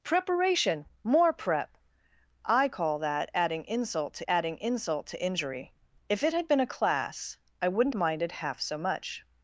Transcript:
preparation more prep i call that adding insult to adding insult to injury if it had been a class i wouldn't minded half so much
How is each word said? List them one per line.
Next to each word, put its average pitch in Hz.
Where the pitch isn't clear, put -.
preparation 359
more 320
prep 160
i 262
call 160
that 151
adding 165
insult 208
to -
adding 165
insult 208
to -
injury 151
if 208
it 311
had 330
been 285
a 262
class -
i 180
wouldn't 240
minded 165
half 143
so 151
much -